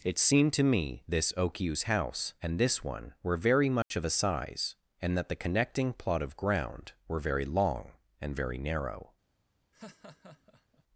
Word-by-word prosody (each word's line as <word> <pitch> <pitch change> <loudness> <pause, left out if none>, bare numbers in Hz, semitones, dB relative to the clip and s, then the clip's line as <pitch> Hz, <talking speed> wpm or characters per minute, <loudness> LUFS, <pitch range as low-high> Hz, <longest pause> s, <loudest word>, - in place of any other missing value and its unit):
It 90 -1 -2
seemed 145 - +7
to 140 - +4
me 90 - +1
this 80 -1 +2
Okiu's 90 -3 -1
house - - -1
and 85 0 -3
this 125 +1 +3
one - - -8
were 90 0 -1
very 130 +10 +5
much 120 -3 -1
of 90 - -2
a 80 - -1
size 80 - 0 0.2
and 90 +1 -1
that 90 - -3
the - - -2
connecting 120 +8 0
plot 85 -7 -2
of 70 -3 -7
ground - - -2
were 80 - -3
very 70 -2 -1
long 75 -4 0 0.3
and 70 -1 -6
very 65 -3 -4
narrow. 70 -1 -5
85 Hz, 160 wpm, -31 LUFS, 75-115 Hz, 0.3 s, seemed